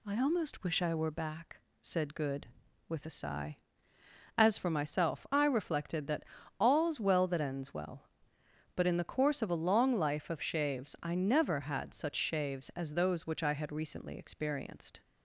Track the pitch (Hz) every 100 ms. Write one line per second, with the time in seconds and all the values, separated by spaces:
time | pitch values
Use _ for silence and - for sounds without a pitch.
0 | 208 208 277 349 311 - 175 - 175 165
1 | 160 156 156 160 160 - _ _ - 170
2 | 147 - 147 139 - - _ _ _ 160
3 | 160 - 143 143 147 147 _ _ _ _
4 | - - - - 220 - 175 156 151 -
5 | 165 139 - 285 294 247 - 151 - 160
6 | 143 151 - - - _ 226 294 339 294
7 | 196 185 180 170 143 135 135 - 151 135
8 | _ _ _ _ _ _ _ - 180 175
9 | 175 - 277 285 190 170 165 208 262 233
10 | 151 151 - 165 - 160 147 131 135 -
11 | 170 180 190 277 262 147 127 139 143 -
12 | 151 - - 156 143 135 - - 156 151
13 | 185 175 - 160 156 143 151 151 156 -
14 | - 147 - - 151 143 - - - -
15 | _ _